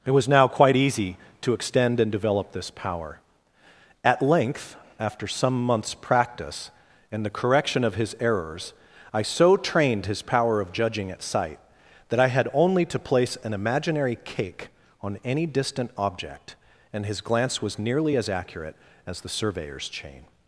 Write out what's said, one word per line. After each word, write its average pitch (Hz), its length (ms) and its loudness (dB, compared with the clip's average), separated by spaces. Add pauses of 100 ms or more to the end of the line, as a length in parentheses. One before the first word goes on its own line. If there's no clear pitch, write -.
It 127 80 0
was 131 160 6
now 135 200 8
quite 135 280 6
easy 127 420 0 (240)
to 123 120 0
extend 120 460 0
and 110 120 2
develop 101 420 -2
this - 180 -10
power. 85 480 -8 (840)
At 123 200 4
length, 139 520 0 (240)
after 107 280 -6
some 127 360 -2
months' 120 300 -2
practice, - 800 -2 (400)
and 107 140 -6
the 101 120 -6
correction 131 460 2
of 107 120 0
his 107 240 -4
errors, 92 540 -2 (380)
I 110 100 -2
so 175 340 6
trained 135 500 0
his 101 160 -4
power 117 380 2
of 90 120 -6
judging 107 380 -2
at 90 120 -12
sight 87 360 -4 (500)
that 117 120 0
I 131 80 6
had 123 260 0
only 175 320 4
to 135 120 -6
place 123 460 0
an 110 80 -4
imaginary 127 720 -2
cake - 440 -8 (340)
on 101 220 -6
any 143 220 -2
distant 131 520 -4
object 87 580 -6 (360)
and 104 140 -6
his 104 140 -6
glance 117 420 0
was 104 160 -6
nearly 139 380 0
as 113 140 0
accurate 87 460 -8 (300)
as 90 160 -10
the - 80 -12
surveyor's 80 600 -6
chain. 69 400 -16 (180)